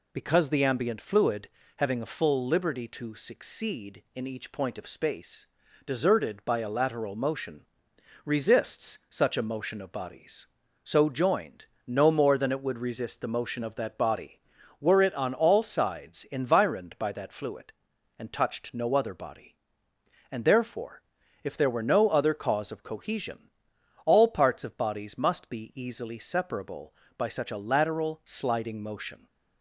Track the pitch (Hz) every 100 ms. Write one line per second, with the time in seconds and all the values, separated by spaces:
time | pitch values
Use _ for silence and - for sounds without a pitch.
0 | _ 131 - 165 143 147 139 127 117 110
1 | - 208 165 104 - _ _ - 139 123
2 | 113 - 156 139 123 170 180 127 117 -
3 | 117 107 - 110 - - 220 143 101 98
4 | _ 127 131 127 - - 131 110 - -
5 | 156 90 - - - _ _ _ - 127
6 | 151 220 131 101 - 117 107 107 131 117
7 | 107 104 139 151 - 76 _ _ _ _
8 | _ - - 147 139 240 - - - -
9 | _ - 139 - 110 110 - 110 95 107
10 | 90 87 - - - _ _ _ - 156
11 | 151 127 185 135 78 - - _ - 123
12 | 151 156 143 139 131 135 135 127 123 117
13 | 117 - 117 117 120 - 113 107 110 -
14 | 113 104 76 _ _ _ - _ 143 190
15 | 190 156 127 127 160 208 220 - 107 82
16 | 73 - - 135 123 170 202 101 87 -
17 | 107 104 95 - 131 73 - _ _ _
18 | _ - 117 - 127 - - 117 120 135
19 | 113 90 80 - - _ _ _ _ _
20 | _ _ _ 127 113 214 220 - 78 -
21 | _ _ _ _ 139 - 139 117 113 185
22 | 214 160 147 156 135 107 107 107 - 107
23 | - 220 - - _ _ _ _ _ _
24 | - 196 226 226 135 120 120 - 113 104
25 | 104 - 151 175 - 113 110 135 123 113
26 | 113 117 - 175 180 104 92 82 76 _
27 | _ - 117 - 120 107 104 135 156 160
28 | 160 156 - - 131 117 113 110 104 104
29 | - - _ _ _ _